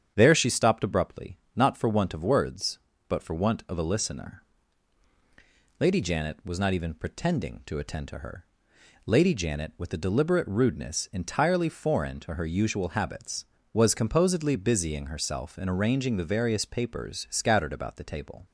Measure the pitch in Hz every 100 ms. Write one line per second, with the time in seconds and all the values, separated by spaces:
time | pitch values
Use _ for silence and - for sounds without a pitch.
0 | _ - 123 165 127 - 117 110 104 98
1 | 82 - - 90 _ 110 131 - 120 107
2 | 92 80 87 131 67 65 - - _ _
3 | _ 85 - 82 104 113 - 87 80 110
4 | - 67 - - _ _ _ _ _ _
5 | _ _ _ - _ _ _ _ 165 190
6 | 90 80 76 - - 87 98 92 82 80
7 | - - 170 160 69 55 - 76 73 78
8 | 69 69 - - _ _ _ _ - _
9 | - 117 185 127 85 73 73 - - 87
10 | 95 110 156 180 - 101 127 73 62 -
11 | - 92 85 - 156 180 165 - 156 135
12 | 69 69 - 80 82 87 110 104 90 -
13 | 87 - - - - _ _ 104 110 -
14 | 117 160 185 175 147 127 101 113 85 73
15 | 71 78 - 69 65 - 92 92 107 135
16 | 131 104 82 107 120 107 - - 120 -
17 | 55 - - - 120 107 76 69 58 -
18 | - 78 69 - -